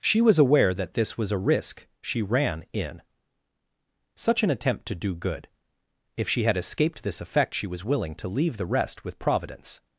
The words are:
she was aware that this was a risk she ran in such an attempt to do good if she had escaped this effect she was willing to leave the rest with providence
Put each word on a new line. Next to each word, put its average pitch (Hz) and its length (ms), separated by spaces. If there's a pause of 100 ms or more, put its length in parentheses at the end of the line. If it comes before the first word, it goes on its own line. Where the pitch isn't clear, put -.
she - 180
was 226 200
aware 127 340
that 92 220
this - 220
was 107 140
a 104 60
risk 110 500 (140)
she - 200
ran 101 520
in 87 280 (1160)
such - 280
an 190 60
attempt 127 380
to 110 80
do 95 180
good 85 340 (720)
if 113 100
she 113 160
had 104 140
escaped - 460
this 98 180
effect - 320
she - 140
was 90 180
willing 104 300
to - 120
leave 123 300
the 95 80
rest - 380
with - 160
providence 90 600 (160)